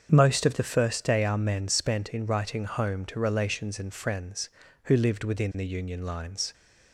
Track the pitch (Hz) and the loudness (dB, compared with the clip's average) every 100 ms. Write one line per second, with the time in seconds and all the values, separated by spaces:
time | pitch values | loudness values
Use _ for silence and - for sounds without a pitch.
0 | - 143 139 - 139 127 - - 113 - | 6 6 6 6 0 0 0 2 2 0
1 | - 110 104 104 104 98 98 - - 107 | 0 2 2 0 0 -2 -2 -2 0 -2
2 | 104 113 110 107 101 113 101 - 107 95 | -2 -6 -2 -2 -2 -4 -4 -2 -2 -2
3 | 92 113 113 107 101 - 110 101 98 - | -6 -2 0 2 0 -2 -6 -6 -8 -4
4 | - 98 90 98 - _ - _ - 131 | -4 -4 -8 -8 -10 _ -20 _ 2 4
5 | 117 104 107 104 101 95 92 92 92 90 | 4 0 -2 -2 -2 -2 -4 -4 -4 -4
6 | 90 85 85 98 - - _ _ _ | -4 -6 -8 -6 -8 -8 _ _ _